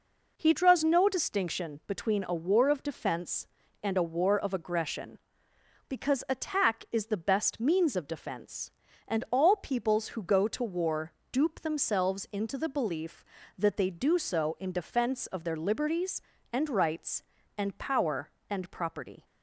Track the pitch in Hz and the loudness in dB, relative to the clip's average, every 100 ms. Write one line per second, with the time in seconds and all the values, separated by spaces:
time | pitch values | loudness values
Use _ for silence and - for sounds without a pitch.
0 | _ _ _ _ 311 302 359 349 320 339 | _ _ _ _ 2 4 4 6 6 4
1 | 392 359 - 202 180 - 165 151 - 196 | 4 2 -2 -2 -4 -4 -8 -10 -8 -4
2 | - 208 190 170 170 208 277 294 - - | 0 0 0 -4 2 4 4 2 -2 -2
3 | 202 170 175 - - _ _ _ 202 185 | -2 0 -4 -8 -10 _ _ _ -2 0
4 | 170 165 185 202 196 180 160 175 156 - | 0 0 2 2 0 -4 -2 -2 -2 -6
5 | 107 113 _ _ _ _ _ _ _ 262 | -10 -14 _ _ _ _ _ _ _ -4
6 | - 269 - 254 - 381 277 - - 226 | 0 0 -2 -6 -2 0 0 0 -4 -4
7 | - 196 180 196 - - 240 370 330 185 | -2 -2 2 2 0 -2 0 2 2 0
8 | 147 160 - 123 - - - _ _ - | -4 -8 -6 -10 -12 -12 -12 _ _ -20
9 | - 226 - 254 320 415 - 247 214 214 | -4 -4 0 4 6 4 0 -2 2 0
10 | - - 180 196 208 - 233 180 165 156 | 0 -8 2 4 4 -2 -4 0 0 0
11 | 160 _ _ 254 320 - 320 302 - 196 | -4 _ _ 0 0 0 -4 -4 0 2
12 | 185 190 - 196 220 262 302 285 220 160 | 2 -2 -6 -4 -4 -4 -4 -2 -2 -2
13 | 165 - _ - - - 202 - 190 170 | -6 -12 _ -20 -20 0 0 2 -2 0
14 | 269 349 - 165 156 - 190 175 - 240 | 2 2 0 0 0 -2 -4 -4 -2 0
15 | 240 262 - 175 165 160 170 220 302 330 | 0 -2 -6 -6 -4 -2 0 0 0 -2
16 | 370 - _ _ _ 247 302 220 165 160 | -4 -6 _ _ _ -4 0 2 0 -2
17 | - - _ _ _ - 202 - - 262 | -10 -12 _ _ _ -6 -4 -4 -2 0
18 | 170 135 151 _ _ 196 175 - 165 - | 2 -2 -6 _ _ -6 -6 -4 -6 -4
19 | 127 - _ _ | -12 -14 _ _